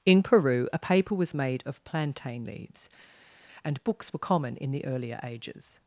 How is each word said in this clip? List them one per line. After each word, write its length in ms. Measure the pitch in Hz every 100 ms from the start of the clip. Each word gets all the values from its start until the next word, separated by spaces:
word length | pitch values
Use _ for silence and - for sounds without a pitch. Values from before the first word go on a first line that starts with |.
In 200 | - 185
Peru 440 | - 226 139 123 123
a 60 | -
paper 340 | - 185 190
was 220 | 202 175
made 280 | 147 131 127
of 180 | - 131
plantain 600 | - 160 151 135 131 120
leaves, 480 | 110 - - - - - - _ - - - -
and 180 | 156 139
books 320 | - 214 -
were 60 | 160
common 360 | - 180 127 -
in 120 | 135
the 160 | 139 -
earlier 320 | 127 120 117
ages. 520 | 123 117 - - - -